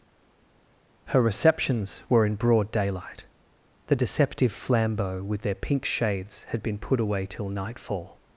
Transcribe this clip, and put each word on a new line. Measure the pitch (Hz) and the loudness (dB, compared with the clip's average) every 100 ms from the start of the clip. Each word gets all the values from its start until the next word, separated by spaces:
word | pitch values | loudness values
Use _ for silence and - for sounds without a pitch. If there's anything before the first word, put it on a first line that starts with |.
| _ _ _ _ _ _ _ _ _ _ - | _ _ _ _ _ _ _ _ _ _ 0
Her | 135 | 2
receptions | 113 - 160 - - 120 101 - - | 4 4 4 4 -2 0 -2 -6 2
were | 120 | 4
in | 107 | 4
broad | 107 120 113 104 | 2 4 4 2
daylight, | 110 101 92 - - - _ _ _ _ _ | 0 -2 -2 -8 -16 -20 _ _ _ _ _
the | - | -2
deceptive | 131 120 - 143 - 123 | 0 0 2 0 2 0
flambeaux | - - 117 110 107 98 95 | 0 0 2 2 0 -2 -4
with | 98 104 | -4 -2
their | 107 | -2
pink | 98 - 139 | -4 -2 -2
shades | - - 110 98 95 - - | -2 -2 0 -2 -6 -10 -6
had | 110 | -4
been | 113 104 | -4 -4
put | - 120 | 0 0
away | 107 98 95 | 2 -2 -2
till | - 101 | -6 -4
nightfall. | 98 98 117 - 95 85 - _ | -4 -6 -10 -6 -6 -6 -20 _